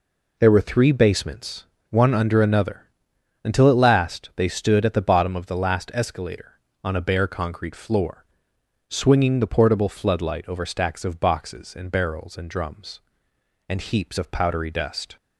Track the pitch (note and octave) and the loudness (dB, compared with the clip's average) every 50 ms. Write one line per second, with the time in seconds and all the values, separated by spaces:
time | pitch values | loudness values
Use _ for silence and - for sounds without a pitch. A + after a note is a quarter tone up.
0 | _ _ _ _ _ _ _ _ A#2 A2 G#2+ G2+ - - - B2 B2 D3+ C#3+ B2 | _ _ _ _ _ _ _ _ 6 6 6 6 4 2 2 4 4 4 6 4
1 | A#2+ G#2 F#2+ - - D#2+ C2+ - - - - - _ _ _ _ _ _ - A2 | 4 4 4 0 -4 -10 -14 -14 -16 -16 -16 -16 _ _ _ _ _ _ 2 2
2 | A#2+ C3 C3 G#2+ A2 A2 A2 A2 A2 G#2+ G#2+ G#2 G2+ - - - _ _ _ _ | 2 4 2 0 0 2 4 4 4 4 2 2 0 -2 -8 -14 _ _ _ _
3 | _ _ _ _ _ _ _ _ _ A2 A2 - C3+ C#3+ C3 B2 B2+ A#2+ A2+ F#2+ | _ _ _ _ _ _ _ _ _ -4 2 4 6 6 6 6 4 4 4 4
4 | F2 E2+ - - - - _ - F#2 F2 - - - A2 G#2+ G#2 G#2 A2 - A2+ | 2 -2 -8 -16 -20 -16 _ -4 -4 -4 -4 -4 0 2 2 2 2 0 -2 -2
5 | F#2+ - F#2 F2 F2 F2+ F#2 F2+ F#2 - F2+ F2+ F#2 F#2 F#2 F2+ - - - A#2+ | 0 2 2 2 2 0 -4 -8 -8 -6 -6 -4 -2 -2 -4 -4 -6 -8 -6 -6
6 | A#2 - - - F2+ E2+ - - - - _ _ _ _ _ _ - F#2+ F#2+ F2+ | -6 -6 -8 -10 -10 -10 -10 -14 -16 -20 _ _ _ _ _ _ -8 -6 -4 -4
7 | E2+ - F#2+ F#2 G2 F#2+ - - F2+ F2 E2+ - E2+ E2+ - - - - A2+ G#2 | -2 -2 0 0 -2 -2 -4 -8 -8 -8 -8 -10 -12 -12 -12 -14 -6 -2 -2 -2
8 | F2+ D#2+ - - _ _ _ _ _ _ _ _ _ _ _ _ _ _ - - | -2 -2 -6 -14 _ _ _ _ _ _ _ _ _ _ _ _ _ _ -10 0
9 | - C3+ C#3 C3+ C3+ C3 C3 B2+ A2 F#2+ - - A2+ A2 A2 G2 G#2 F#2+ - - | 4 4 4 4 4 2 0 0 -2 -2 2 2 4 4 4 0 0 -4 -4 -4
10 | - G#2 F2+ E2+ F2 D#2 D#2 E2 - - F#2 F2 E2+ - - - F2+ E2+ - - | -2 -2 -2 -2 -4 -6 -6 -8 -8 -10 -8 -8 -8 -8 -4 -4 -4 -4 -4 -6
11 | - F#2+ E2 E2 - F2+ E2+ - - - - - - - - - F2+ F#2 - F#2 | -8 -8 -6 0 0 0 0 0 -6 -16 -18 -18 -18 -18 -14 -14 -10 -6 -4 -4
12 | F#2 E2 D#2 D#2 E2+ F2 - F2 F2 E2+ - F#2 E2 D2+ - - - - - - | -4 -4 -6 -10 -14 -16 -16 -14 -14 -8 -8 -8 -8 -8 -10 -16 -20 -20 -20 -20
13 | _ _ _ _ _ _ _ _ _ _ _ _ _ - F#2+ F#2+ - - - G#2+ | _ _ _ _ _ _ _ _ _ _ _ _ _ -6 -6 -6 -4 -4 -4 -4
14 | F2+ _ - - F2+ _ - - F2+ F2 - E2+ D#2+ D#2+ D#2 E2 D2+ C#2 - - | -4 _ -6 -8 -8 _ -4 -2 -2 0 -2 -4 -6 -6 -6 -6 -6 -6 -10 -12
15 | - _ - _ _ _ _ | -14 _ -18 _ _ _ _